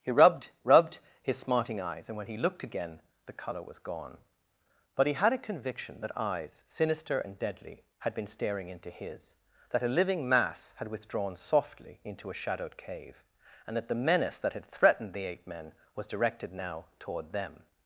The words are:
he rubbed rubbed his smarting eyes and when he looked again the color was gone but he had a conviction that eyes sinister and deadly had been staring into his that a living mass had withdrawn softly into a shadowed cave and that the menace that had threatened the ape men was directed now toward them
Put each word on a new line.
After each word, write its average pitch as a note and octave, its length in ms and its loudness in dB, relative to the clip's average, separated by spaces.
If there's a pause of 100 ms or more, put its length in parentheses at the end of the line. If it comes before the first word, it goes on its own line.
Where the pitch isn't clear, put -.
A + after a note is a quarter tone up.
he C#3 80 -2
rubbed D3+ 380 8 (140)
rubbed D#3+ 340 8 (240)
his - 160 0
smarting A#2 420 0
eyes E2+ 300 -6
and A2 80 -6
when G#2 100 -6
he G#2+ 100 -8
looked E3 260 -2
again F2 380 -6 (260)
the - 100 -14
color F2 240 -6
was - 160 -14
gone D#2+ 400 -10 (800)
but C#3 120 4
he D3 60 0
had F#3+ 180 4
a C4 160 -4
conviction C3 540 -6
that A2 160 -6
eyes F2+ 480 -4
sinister D#3 540 0
and G2 200 -8
deadly - 440 -6 (160)
had - 160 -2
been G#2 120 -4
staring G2+ 400 -4
into F2+ 220 -12
his - 460 -12 (340)
that B2 140 2
a B2 160 2
living F3+ 280 0
mass A#2 500 2
had A2 100 -6
withdrawn G#2 480 -4
softly - 680 0
into G2 280 -10
a - 80 -8
shadowed F2+ 380 -4
cave D2+ 460 -12 (440)
and A2+ 100 -4
that - 120 -4
the A#2 60 2
menace B2+ 440 2
that - 140 0
had - 120 -10
threatened A2+ 480 4
the G2 120 -4
ape F2+ 200 -8
men E2 280 -10 (220)
was G#2 120 -6
directed A2 440 -2
now F2+ 340 -6 (120)
toward D#2+ 340 -8
them G2 320 -6 (220)